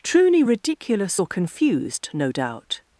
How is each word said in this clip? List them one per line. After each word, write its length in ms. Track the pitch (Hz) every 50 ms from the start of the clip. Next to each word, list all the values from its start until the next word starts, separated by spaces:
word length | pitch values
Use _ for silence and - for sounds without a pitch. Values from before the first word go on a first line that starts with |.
| -
Truly 400 | - - 339 370 359 349 330
ridiculous 760 | 285 233 240 214 - 302 320 _ - - 233 208 196 175 -
or 100 | - 180
confused, 800 | - - 185 175 165 - - 311 294 190 135 - - - - - - -
no 180 | 151 143 131
doubt. 500 | 127 143 131 120 117 113 _ _ - - _ _ _